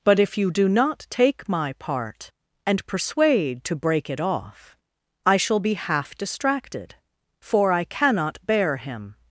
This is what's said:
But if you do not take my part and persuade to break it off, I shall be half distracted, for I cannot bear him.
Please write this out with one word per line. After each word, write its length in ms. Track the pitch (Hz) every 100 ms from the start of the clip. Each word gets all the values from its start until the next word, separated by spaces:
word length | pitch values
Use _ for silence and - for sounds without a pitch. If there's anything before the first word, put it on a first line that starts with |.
But 160 | - 202
if 180 | 202 -
you 140 | 196
do 160 | 170 196
not 380 | 202 285 294 -
take 380 | - 254 - -
my 260 | 170 147
part 580 | 135 - 131 110 - - _ _ _
and 200 | - 196 -
persuade 760 | 190 - - 311 254 143 123
to 100 | -
break 340 | 156 160 160 -
it 100 | 131
off, 560 | 180 147 98 - - _ _ _ _ _
I 120 | - 196
shall 220 | - 214
be 160 | 202
half 400 | 208 - 151 143
distracted, 800 | - 202 - 269 277 - 120 87 - _ _ _ _
for 320 | - 214 196
I 120 | 175
cannot 560 | 175 - 285 208 151 -
bear 320 | - 220 180 135
him. 380 | 127 117 101 104 _